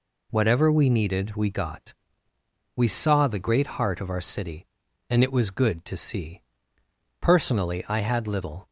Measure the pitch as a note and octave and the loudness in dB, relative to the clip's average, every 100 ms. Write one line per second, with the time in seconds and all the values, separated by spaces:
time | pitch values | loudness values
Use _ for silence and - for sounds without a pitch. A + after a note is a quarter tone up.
0 | _ _ _ A2 G#2+ B2 D#3 D#3 C#3 A#2+ | _ _ _ 0 2 4 4 4 4 2
1 | G2+ F#2 G#2+ G2+ G#2 G2 E2 - - _ | 2 -2 -2 -2 -2 -2 -6 -8 -18 _
2 | _ _ _ _ _ _ _ - A#2+ - | _ _ _ _ _ _ _ -2 2 4
3 | D#3 D3 C#3+ G#2 G2+ A#2 C#3 - A2+ F#2+ | 4 4 2 0 0 0 0 -2 -2 -2
4 | F#2 F2+ - - F2 D#2+ _ _ _ _ | -4 -4 -4 -4 -6 -10 _ _ _ _
5 | _ A#2+ B2+ C3 G#2 - B2 E2 - F#2+ | _ 2 2 2 -2 0 -2 -2 -8 -6
6 | - G#2 D#2 E2+ _ _ _ _ _ _ | -4 -6 -8 -14 _ _ _ _ _ _
7 | _ _ - F3+ - A2 F2 F2+ - A2 | _ _ 2 4 4 -2 -2 -4 -4 -4
8 | G#2 A#2+ A2 G2+ E2 E2+ - | -2 -4 -2 -4 -4 -10 -14